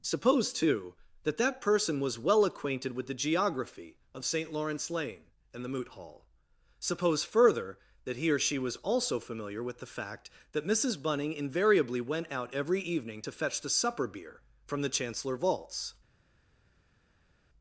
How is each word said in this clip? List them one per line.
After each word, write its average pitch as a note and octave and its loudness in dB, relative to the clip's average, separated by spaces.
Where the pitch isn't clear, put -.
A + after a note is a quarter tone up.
Suppose, A#3+ 4
too, G#2 0
that D3+ -2
that C4 0
person G3+ 2
was C3+ 0
well G3 6
acquainted C3+ -2
with B2 -4
the C3+ -6
geography C3 -2
of C3 -10
Saint D#3+ -2
Lawrence D3+ -4
Lane D3 -6
and B2 -8
the B2 -6
Moot C3+ -6
Hall? E2 -16
Suppose E3 0
further B2 4
that B2+ -4
he D#3+ 2
or C#3 4
she - 0
was B2+ -2
also G3+ 0
familiar G#2+ -6
with B2 -6
the - -12
fact G#2 -10
that D3 -2
Missus G#3+ 0
Bunning D3 0
invariably C#3+ 4
went D#3 -4
out B2+ -4
every D3 0
evening B2 -4
to C3 -8
fetch - -4
the C#3+ -6
supper A#3 0
beer F2+ -12
from C#3+ -2
the C#3 0
Chancellor B2+ -2
Vaults? B2 -2